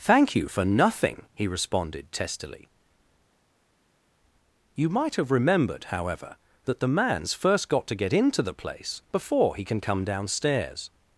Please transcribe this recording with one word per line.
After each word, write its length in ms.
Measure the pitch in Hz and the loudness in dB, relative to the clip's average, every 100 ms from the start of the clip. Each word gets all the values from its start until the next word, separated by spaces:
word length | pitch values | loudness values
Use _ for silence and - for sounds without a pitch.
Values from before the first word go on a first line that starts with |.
"Thank 320 | - 254 285 | 6 6 6
you 140 | 104 71 | 2 0
for 180 | - | 0
nothing," 600 | 92 104 208 - - - - | 2 4 4 4 -2 -2 -18
he 120 | - 101 | -6 -4
responded 640 | 90 - 95 82 78 71 | -4 -2 -2 -2 -10 -10
testily. 600 | - 90 - 73 - - _ _ _ _ _ _ _ _ _ _ _ _ _ _ _ _ _ _ _ _ - | -6 -6 -6 -12 -14 -20 _ _ _ _ _ _ _ _ _ _ _ _ _ _ _ _ _ _ _ _ -2
"You 120 | 156 | 0
might 280 | 214 302 - | 0 0 -2
have 160 | 139 | 2
remembered, 540 | 135 131 190 117 - - | 2 4 4 2 -2 -6
however, 500 | 92 87 87 - - _ _ - | -6 -4 -6 -10 -18 _ _ -6
that 120 | 123 | -2
the 80 | 127 | 0
man's 480 | 160 247 95 76 | 0 0 -2 -4
first 340 | - 180 196 - | -2 2 2 2
got 200 | 135 - | -2 -2
to 80 | 101 | -4
get 160 | 98 | 0
into 300 | 170 269 - | 2 2 0
the 120 | 107 | -4
place 480 | - 78 - - - _ | -6 -10 -10 -12 -12 _
before 460 | 190 - 285 135 - | -6 0 2 2 0
he 80 | |
can 160 | 95 110 | -4 -4
come 240 | - 98 | 0 -2
downstairs. 840 | 95 98 104 - 147 135 73 - - _ _ | -2 -4 -4 -2 0 0 -2 -10 -16 _ _